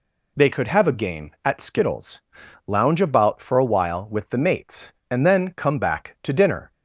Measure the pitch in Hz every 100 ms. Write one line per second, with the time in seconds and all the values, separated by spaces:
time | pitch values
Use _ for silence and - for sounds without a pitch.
0 | _ _ _ - 139 - 110 190 175 110
1 | 98 80 76 _ 143 - - - 156 62
2 | - - _ - - - - 101 127 165
3 | 185 123 104 - - 127 131 101 87 85
4 | 104 107 - 123 165 147 - - - _
5 | _ 123 160 196 180 - 147 143 92 76
6 | - _ - 143 196 92 - _